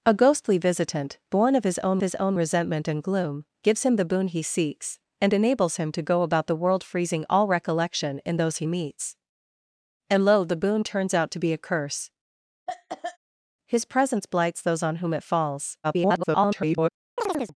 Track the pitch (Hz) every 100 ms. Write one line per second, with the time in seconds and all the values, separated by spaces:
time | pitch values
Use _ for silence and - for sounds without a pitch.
0 | - 208 254 294 - 185 180 175 165 151
1 | 139 - _ 190 240 269 196 175 185 190
2 | 185 - 196 185 160 175 170 156 151 151
3 | 185 196 170 143 - _ 214 220 262 226
4 | 170 185 190 165 160 - 151 - - -
5 | _ _ 196 202 220 262 175 - 156 170
6 | 151 175 170 160 156 160 175 185 - 180
7 | 175 165 - 190 208 175 - 160 170 -
8 | 147 139 - 170 160 - 156 175 151 -
9 | - - _ _ _ _ _ _ _ _
10 | _ 196 196 208 170 165 196 214 214 202
11 | 190 175 160 165 170 156 - 170 143 -
12 | - _ _ _ _ _ - 719 _ 339
13 | 339 - _ _ _ _ _ 233 - 254
14 | 269 214 - 180 170 - 175 165 165 165
15 | 175 151 - 170 151 139 - - 156 175
16 | 180 180 170 156 208 - 156 160 160 _
17 | _ - 440 311 226